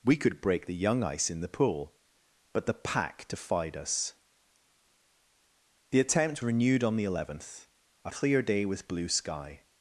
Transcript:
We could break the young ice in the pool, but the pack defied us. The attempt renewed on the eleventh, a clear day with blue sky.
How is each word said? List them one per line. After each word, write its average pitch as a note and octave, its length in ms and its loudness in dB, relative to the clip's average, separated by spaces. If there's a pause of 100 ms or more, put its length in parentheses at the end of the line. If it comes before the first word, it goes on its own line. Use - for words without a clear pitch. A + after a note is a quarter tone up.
We C#3 140 6
could - 240 2
break F2+ 260 2
the F2+ 100 -6
young G#2+ 280 2
ice D2+ 260 -2
in E2 120 -6
the F2 80 -6
pool, D#2+ 460 -2 (580)
but - 140 0
the A2+ 60 0
pack - 540 -4
defied E2 480 -4
us. - 380 -6 (1800)
The C3 80 6
attempt D3+ 440 0
renewed A#2+ 420 2
on A2 120 2
the G#2+ 80 0
eleventh, D#2+ 640 -6 (380)
a F#2 60 -8
clear C#3 340 2
day G2+ 240 0
with F#2+ 220 -6
blue E2+ 200 -4
sky. D2 540 -6 (180)